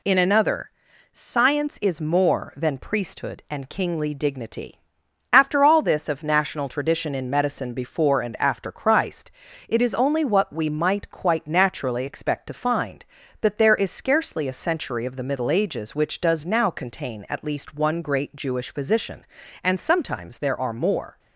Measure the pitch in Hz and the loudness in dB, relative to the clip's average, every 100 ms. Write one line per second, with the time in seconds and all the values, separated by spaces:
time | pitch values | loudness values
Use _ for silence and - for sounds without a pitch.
0 | 196 185 180 208 170 98 - _ _ - | 2 4 6 4 4 -2 -6 _ _ -20
1 | _ - - 247 254 294 294 - 202 160 | _ -8 -2 2 2 2 -2 0 -2 0
2 | 156 175 180 120 - - 156 135 - 214 | 0 4 4 2 -4 -2 -2 -2 -4 -2
3 | 190 - 110 98 _ 143 135 - 180 165 | -2 -4 -8 -10 _ -8 -8 -4 -2 -2
4 | 151 143 147 139 113 - 73 - _ _ | -4 -2 -2 -2 -8 -8 -10 -14 _ _
5 | _ _ _ 254 269 285 285 320 202 151 | _ _ _ 4 4 4 6 6 4 0
6 | - 139 151 151 147 156 139 - 143 160 | 0 -4 2 0 0 -4 -4 -2 0 0
7 | 156 135 127 143 143 - 123 120 123 - | -2 -4 -2 0 0 -2 -4 -6 -6 0
8 | 151 139 117 113 139 127 - - 214 190 | 2 2 0 -2 -2 -2 -8 -2 2 2
9 | 101 - - _ - - - 226 240 208 | 2 -6 -12 _ -20 -20 -2 0 2 2
10 | 269 311 285 202 - 151 156 151 175 202 | 2 2 2 2 2 -2 -2 0 0 0
11 | - - 180 165 - 170 190 - 131 123 | -4 -2 0 0 0 2 2 0 -2 -2
12 | 135 - - 123 - 139 247 220 110 82 | -4 -4 -2 -2 -6 -6 -2 0 -2 -8
13 | - - - _ 214 - 220 208 190 - | -20 -20 -20 _ -2 4 4 4 2 0
14 | - 302 311 165 139 131 - 160 - 120 | 2 0 0 -4 -4 -2 -2 -2 -2 -2
15 | 123 131 127 135 123 175 208 117 107 147 | -4 -4 -4 -2 0 0 0 -4 -6 -2
16 | 151 - 170 165 151 220 214 - 123 - | -2 0 0 0 0 0 0 -2 -8 -6
17 | 135 107 - 147 151 147 - 147 151 165 | -8 -8 -8 -6 -4 -4 -6 -2 0 0
18 | 147 139 143 - 135 127 - - 139 220 | 0 -2 -2 -6 -4 -4 -4 -6 0 0
19 | - - _ - - - 180 185 - 359 | -2 -12 _ -20 -20 -6 -2 0 2 0
20 | - 131 87 - 139 123 123 113 180 156 | 0 -6 -8 -4 -2 -2 -4 -2 0 -2
21 | - _ _ | -4 _ _